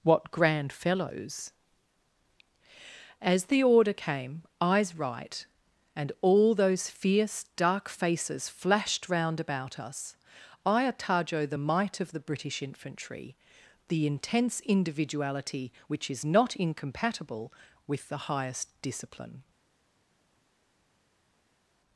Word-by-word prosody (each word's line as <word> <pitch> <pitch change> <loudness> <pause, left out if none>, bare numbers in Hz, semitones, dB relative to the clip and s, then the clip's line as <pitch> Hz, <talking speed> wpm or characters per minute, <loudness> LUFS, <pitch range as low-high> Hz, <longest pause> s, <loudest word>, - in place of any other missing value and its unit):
What 160 -1 +5
grand 155 -4 +3
fellows! 180 -2 -3 1.7
As 180 0 +3
the 275 +4 +4
order 230 -5 +7
came 145 -2 -6 0.2
'Eyes 185 +1 +3
right,' 130 -7 -6 0.5
and 145 -2 -4
all 205 +4 +7
those 190 -2 +3
fierce, 205 +2 +1
dark 180 +3 +2
faces 170 -3 -2
flashed 200 0 +1
round 165 -2 0
about 135 -5 -5
us, - - -9 0.5
I 225 +7 +4
atajo 175 - 0
the 150 0 -5
might 180 +7 0
of 180 -3 -5
the 160 - -7
British 145 -1 -6
infantry, 135 -1 -12 0.5
the 155 -3 +1
intense 230 - 0
individuality 145 - -2
which 150 -1 -4
is 130 -4 -6
not 220 +11 +4
incompatible 155 - -4 0.4
with 145 -2 -5
the 145 -1 -8
highest 130 -3 -4
discipline. 65 +1 -10
165 Hz, 105 wpm, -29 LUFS, 145-195 Hz, 1.7 s, order